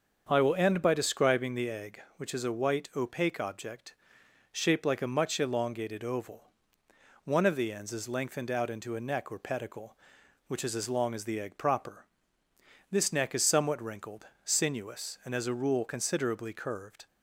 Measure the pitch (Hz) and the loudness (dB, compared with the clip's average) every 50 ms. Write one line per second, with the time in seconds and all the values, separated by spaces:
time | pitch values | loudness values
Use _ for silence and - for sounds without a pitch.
0 | _ _ _ _ _ - 143 139 135 139 170 180 175 196 190 180 160 170 160 147 | _ _ _ _ _ 4 4 6 6 6 4 4 4 4 4 4 4 4 4 4
1 | 135 - - - 143 131 127 123 127 127 123 123 120 120 113 107 104 104 107 - | 2 -2 2 4 6 6 6 4 2 -2 -2 -2 -2 -2 -2 -6 -8 -10 -14 -16
2 | - - _ - 139 - - 127 120 123 113 113 131 135 143 147 147 - - 143 | -20 -20 _ -12 -8 -6 -4 -2 -2 -2 0 2 2 2 2 2 -2 -4 -4 -4
3 | 127 120 - - 175 170 - - 113 98 98 - - 113 113 - _ - - _ | -4 -4 0 0 0 0 0 -2 -4 -4 -4 -8 -10 -10 -12 -12 _ -20 -20 _
4 | _ _ - - - _ _ _ _ _ - - - 170 160 156 - 147 135 - | _ _ -20 -20 -20 _ _ _ _ _ -6 0 4 4 4 4 4 0 2 2
5 | 135 123 127 143 160 156 - - 147 127 123 120 120 120 117 113 110 107 107 104 | 0 0 2 0 0 0 0 -2 0 0 2 0 0 0 -2 -4 -6 -6 -6 -6
6 | 117 120 127 123 113 - 117 110 - _ _ _ _ _ _ _ _ _ _ _ | -4 -2 -2 -2 -4 -6 -16 -18 -20 _ _ _ _ _ _ _ _ _ _ _
7 | - - - _ _ 135 139 165 190 196 156 131 120 110 107 104 104 101 117 113 | -20 -20 -20 _ _ 2 4 6 6 4 4 4 0 0 -2 -6 -8 -6 -6 -6
8 | 104 123 120 127 135 127 - 139 123 117 123 120 120 117 113 110 - 123 113 113 | -4 -2 -2 -2 -4 -4 -6 -6 -4 -2 0 0 0 -2 -2 -6 -6 -6 -6 -4
9 | 117 131 143 127 - - 113 98 - - 131 123 120 104 - 110 107 113 - _ | -2 -2 -2 -4 -4 -6 -12 -10 -4 -4 -4 -4 -4 -8 -10 -14 -14 -14 -20 _
10 | - - - - - _ _ _ _ _ 135 - - 123 110 117 101 117 123 123 | -20 -20 -20 -20 -20 _ _ _ _ _ -6 -4 -4 -4 -2 -2 -2 0 0 0
11 | 120 117 117 107 107 117 113 107 101 101 - - - 147 135 120 - 117 - - | 0 0 -2 -4 -4 -4 -4 -4 -4 -8 -10 -2 0 2 2 2 -2 -10 -16 -16
12 | - _ _ _ _ _ _ _ _ _ _ _ _ - - - _ _ 190 196 | -20 _ _ _ _ _ _ _ _ _ _ _ _ -20 -20 -20 _ _ 0 0
13 | - - - 143 135 - - 123 - - - 151 147 147 147 123 113 110 107 104 | 2 2 2 2 0 2 0 2 4 6 6 6 4 4 -2 -2 -4 -8 -8 -8
14 | - 110 104 107 - - _ _ _ - - - 170 151 143 117 98 104 120 - | -10 -12 -12 -14 -16 -20 _ _ _ 0 2 2 2 2 0 -2 -6 -8 -10 -8
15 | - - - - - 127 123 123 113 120 123 120 131 139 135 123 113 - - 123 | -10 -10 -10 -10 -8 -4 -2 -2 0 0 0 2 2 4 4 4 2 -2 -4 -4
16 | - - - 165 135 120 113 104 113 113 107 - - 135 117 95 98 107 _ - | -2 0 0 2 2 0 0 -2 -4 -10 -8 -6 -6 -6 -6 -6 -8 -14 _ -20
17 | - _ _ _ | -20 _ _ _